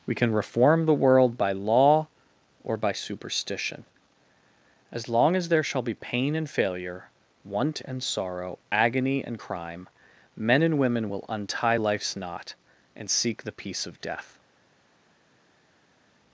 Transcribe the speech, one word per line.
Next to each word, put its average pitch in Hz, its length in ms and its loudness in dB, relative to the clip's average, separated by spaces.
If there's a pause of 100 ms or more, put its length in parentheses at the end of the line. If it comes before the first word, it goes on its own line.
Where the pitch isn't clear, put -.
We 120 100 -2
can 117 180 2
reform 135 520 4
the 156 80 6
world 131 440 6
by 98 140 0
law 127 560 4 (560)
or 110 140 -2
by 107 140 -2
superstition. - 920 -8 (1080)
As 117 160 -6
long 123 280 4
as 180 120 -2
there 160 160 2
shall - 180 -2
be 117 120 -4
pain 131 420 -2
and 156 140 -4
failure, 92 560 -2 (400)
want 110 400 -2
and 131 180 -8
sorrow, 90 560 -6 (120)
agony 127 540 2
and 117 140 -8
crime, 87 500 -10 (500)
men 123 260 4
and 165 160 2
women 120 320 0
will 98 180 -6
untie 113 500 -2
life's 107 400 -2
knot 90 400 -10 (400)
and 104 140 -12
seek - 340 -2
the 113 80 -8
peace - 340 -10
of 87 160 -14
death. - 340 -10 (2000)